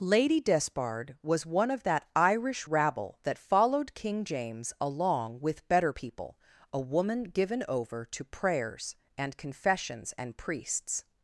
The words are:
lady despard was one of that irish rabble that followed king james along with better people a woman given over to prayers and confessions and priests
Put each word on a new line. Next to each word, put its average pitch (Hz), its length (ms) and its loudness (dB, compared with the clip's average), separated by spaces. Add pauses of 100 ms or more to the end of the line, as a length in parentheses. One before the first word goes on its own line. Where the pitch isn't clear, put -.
lady 254 400 4
despard 127 800 0
was 156 240 0
one 180 240 2
of 262 140 -4
that 160 320 0
irish 214 560 2
rabble 147 560 2
that 131 160 -4
followed 254 560 2
king 214 300 -4
james 117 540 -6
along 139 600 0
with 151 300 -4
better 175 220 4
people - 480 -8 (360)
a 139 80 -2
woman 180 420 0
given 196 460 0
over 117 360 -4
to - 200 -10
prayers 127 720 -2 (200)
and 139 200 -6
confessions 139 840 -2
and 123 180 -8
priests - 680 -6 (180)